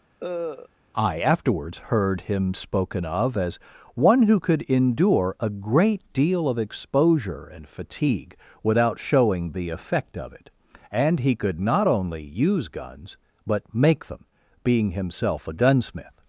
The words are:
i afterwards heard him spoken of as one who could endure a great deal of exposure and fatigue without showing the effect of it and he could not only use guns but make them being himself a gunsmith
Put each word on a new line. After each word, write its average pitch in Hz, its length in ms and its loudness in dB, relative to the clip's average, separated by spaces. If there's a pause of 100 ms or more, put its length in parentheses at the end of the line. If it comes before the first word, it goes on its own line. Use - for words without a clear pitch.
(960)
i 95 240 0
afterwards 92 600 -2
heard 98 440 -2
him 95 320 -2
spoken 92 500 -4
of 104 320 -2
as 90 220 -4 (360)
one 214 280 4
who 214 160 6
could 160 240 0
endure 127 800 2
a 113 80 -2
great 123 520 0 (120)
deal 165 360 0
of 117 100 -2
exposure 110 880 0
and 80 200 -18
fatigue - 720 -4 (260)
without 113 380 2
showing 95 520 2
the 90 180 -4
effect - 460 -6
of 64 160 -10
it - 180 -20 (420)
and 143 280 0
he 123 140 2
could 95 240 -2
not 147 300 0
only 90 340 -2
use 110 460 -2
guns 69 480 -14 (280)
but 104 180 -2 (120)
make 147 300 2
them - 220 -14 (360)
being 117 280 2
himself 90 580 -4
a 80 40 -8
gunsmith 123 760 0